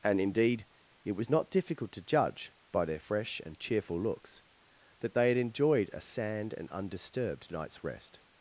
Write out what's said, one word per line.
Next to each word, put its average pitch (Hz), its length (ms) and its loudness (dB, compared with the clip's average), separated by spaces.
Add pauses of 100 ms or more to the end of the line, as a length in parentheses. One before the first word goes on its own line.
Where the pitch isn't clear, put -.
And 101 160 4
indeed 113 460 4 (380)
it 107 100 -2
was 104 160 -2
not 160 220 2
difficult 170 420 -2
to 101 80 -10
judge, 113 500 0 (200)
by 90 140 2
their 78 140 -2
fresh 104 440 -2
and 78 180 -12
cheerful 95 420 0
looks, - 420 -4 (560)
that - 140 -4
they 120 160 6
had 123 80 4
enjoyed 123 560 4
a - 80 -8
sand 107 560 -2
and - 160 -8
undisturbed 95 800 -4
night's 78 340 -6
rest. - 360 -8 (200)